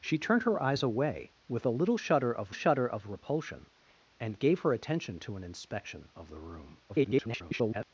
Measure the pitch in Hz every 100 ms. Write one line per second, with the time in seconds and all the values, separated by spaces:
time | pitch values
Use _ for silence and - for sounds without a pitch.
0 | - 156 - 233 233 202 131 139 131 110
1 | 147 78 - _ - 117 127 117 180 233
2 | - 151 123 117 101 - 170 135 123 110
3 | 104 98 - 151 - 67 76 _ _ _
4 | _ _ 113 104 135 180 160 117 - 160
5 | - 87 - 98 90 87 - 107 - 80
6 | 76 - 80 78 82 82 71 80 _ 104
7 | 135 127 113 113 87 - 110 101 -